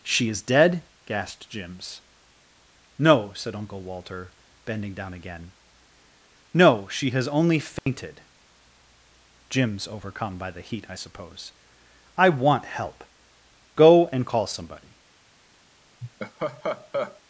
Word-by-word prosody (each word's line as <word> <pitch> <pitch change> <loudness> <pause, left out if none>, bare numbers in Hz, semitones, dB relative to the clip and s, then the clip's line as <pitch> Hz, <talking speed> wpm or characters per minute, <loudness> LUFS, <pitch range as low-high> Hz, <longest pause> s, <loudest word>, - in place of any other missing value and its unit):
"She 120 -3 +1
is 110 -3 -5
dead?" 160 +6 +4 0.2
gasped - - -7
Jims. 90 -3 -12 1.0
"No," 135 -9 +4
said 115 +3 -8
Uncle 100 -2 -12
Walter, 90 0 -13 0.3
bending 105 -4 -8
down 95 -2 -11
again 85 0 -15 1.0
"no, 120 - +6
she 130 +6 -3
has 130 0 -1
only 155 +2 +2
fainted, 135 -3 -8 1.3
Jims 115 -7 -1
overcome 100 -1 -10
by 95 0 -8
the 85 -1 -15
heat, 105 +1 -11
I - - -12
suppose. - - -14 0.6
I 185 +1 +7
want 145 -3 +2
help. - - -10 0.7
Go 170 +2 +9
and 130 -5 -4
call - - -1
somebody." - - -10
110 Hz, 110 wpm, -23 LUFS, 95-145 Hz, 1.3 s, Go